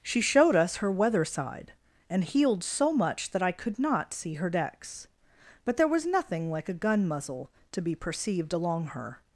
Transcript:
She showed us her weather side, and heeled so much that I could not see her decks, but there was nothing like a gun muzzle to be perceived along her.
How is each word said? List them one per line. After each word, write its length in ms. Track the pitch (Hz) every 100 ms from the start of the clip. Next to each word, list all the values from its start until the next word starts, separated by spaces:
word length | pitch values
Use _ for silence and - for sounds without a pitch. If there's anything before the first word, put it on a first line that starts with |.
She 180 | - 240
showed 340 | - 277 330
us 220 | 180 175 -
her 140 | 202
weather 340 | 190 220 214
side, 480 | 156 - 131 - - - _ _ _
and 140 | 185
heeled 400 | 165 277 285 196
so 280 | - - 294
much 400 | 311 165 - -
that 100 | 185
I 100 | 180
could 280 | 180 233 208
not 340 | 302 208 -
see 220 | - 165
her 140 | 151 175
decks, 580 | 170 151 - - - - _ _ _ - -
but 140 | - -
there 100 | 311
was 180 | 330
nothing 440 | 330 381 - 165 165
like 180 | 156 -
a 60 |
gun 340 | 175 214 214 185
muzzle 420 | 147 - 127 - _ _
to 100 | -
be 140 | 170
perceived 580 | 160 - 156 - 185 156
along 340 | 170 170 165 156
her. 340 | 131 117 123 _